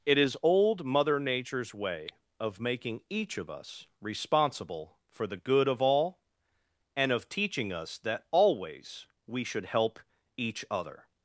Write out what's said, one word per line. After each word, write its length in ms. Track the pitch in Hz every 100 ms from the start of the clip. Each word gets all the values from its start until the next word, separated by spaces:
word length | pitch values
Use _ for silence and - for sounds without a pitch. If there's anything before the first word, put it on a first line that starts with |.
It 140 | - 143
is 180 | 139 -
Old 420 | 160 185 214 202
Mother 360 | 135 143 147 143
Nature's 560 | 139 127 127 127 113
way 320 | 104 101 82 78 _ _ _
of 200 | 110 98
making 440 | 120 123 120 113 _
each 260 | 208 214 -
of 140 | 80
us 360 | 71 - - - _
responsible 960 | 107 104 - 151 147 - 98 82 78 _ _
for 180 | - 107
the 100 |
good 360 | 98 - 135 135
of 120 | 123
all 380 | 131 139 170 - _ _ _ _ _ _ _ -
and 160 | 135
of 160 | 120 -
teaching 420 | - 202 - 104
us 260 | 85 80 -
that 260 | 113 113 _
always 760 | 165 202 123 82 67 - - - _ -
we 200 | 123 117
should 180 | 110
help 360 | 92 117 113 - _ _ _ -
each 300 | 117 - -
other. 360 | 101 78 67 _ _